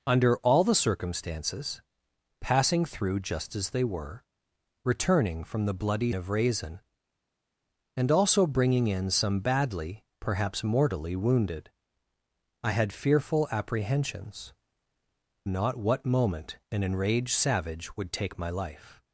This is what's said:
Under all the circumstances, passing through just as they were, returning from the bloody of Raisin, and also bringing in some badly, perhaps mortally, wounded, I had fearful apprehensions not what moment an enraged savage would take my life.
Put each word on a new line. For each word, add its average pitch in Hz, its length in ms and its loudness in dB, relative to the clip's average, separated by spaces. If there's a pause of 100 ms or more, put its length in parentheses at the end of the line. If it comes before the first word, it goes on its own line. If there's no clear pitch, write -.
Under 123 300 4
all 139 260 4
the 220 100 4
circumstances, 87 1040 -2 (600)
passing 135 460 2
through 98 340 -2
just - 360 -6
as 101 140 -4
they 127 140 -2
were, 87 400 -6 (600)
returning 117 600 2
from 107 240 -2
the 101 80 0
bloody 107 380 0
of 92 160 -4
Raisin, 104 500 0 (1160)
and 127 140 0
also 190 380 4
bringing 127 400 2
in 95 240 0
some 98 300 0
badly, 110 640 -2 (140)
perhaps 101 440 -2
mortally, 104 520 0
wounded, 101 540 0 (920)
I 110 80 0
had 104 200 0
fearful 147 600 0
apprehensions 107 1000 -4 (920)
not 101 300 0
what 113 280 0
moment 117 540 0 (140)
an 104 100 0
enraged 101 520 0
savage 82 640 -2
would 95 160 -6
take - 240 -6
my 85 140 -4
life. 87 500 -8 (120)